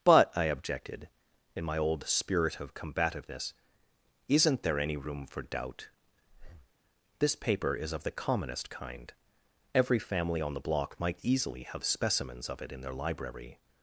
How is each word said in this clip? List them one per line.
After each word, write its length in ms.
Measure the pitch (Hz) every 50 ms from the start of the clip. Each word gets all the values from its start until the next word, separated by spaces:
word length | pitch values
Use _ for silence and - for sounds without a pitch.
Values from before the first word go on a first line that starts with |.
| _
"But," 320 | 175 165 143 101 - -
I 100 | 87 82
objected, 640 | 78 73 67 - - 69 65 _ - 60 - - - _ _ _ _ _ _ _ _ _
in 80 | - 87
my 140 | 80 78
old 300 | 80 78 80 80 76 -
spirit 520 | - - - - - 95 87 82 80 - -
of 140 | 73 71 _
combativeness, 800 | - - 78 71 85 82 80 78 76 71 - 67 - - - - _ _ _ _ _ _ _ _ _ _ _ _ _ _
"isn't 360 | - 139 156 - 160 139 - -
there 160 | 85 76 71
any 180 | 73 76 76
room 300 | 71 67 73 73 73 71
for 160 | - - - 65
doubt? 460 | - 69 62 60 64 65 - - - _ _ _ _ _ _ _ _ - - - - - - - _ _ _ _ _ _ _ _ _ _ _
This 140 | 151 143 -
paper 400 | - - 123 104 90 - 71 69
is 200 | - 76 78 80
of 100 | 78 -
the 80 | 85
commonest 580 | - - - - 127 104 78 64 62 - - -
kind. 440 | - - - 64 60 60 60 - - _ _ _ _ _ _ _ _ _ _ _ -
Every 260 | 123 127 - 127 110
family 420 | - - 101 90 85 85 85 80
on 140 | 78 73 71
the 120 | 69 -
block 320 | 80 76 76 69 - - -
might 260 | 87 87 85 - -
easily 380 | 117 131 131 - - 60 64
have 220 | 64 - - 71 -
specimens 680 | - - - - 110 - - 73 64 62 62 64 -
of 100 | 67 -
it 120 | 67 -
in 80 | 67 65
their 140 | 65 67 65
library." 680 | 67 73 82 80 - - 62 - 60 60 62 - _ _ _ _ _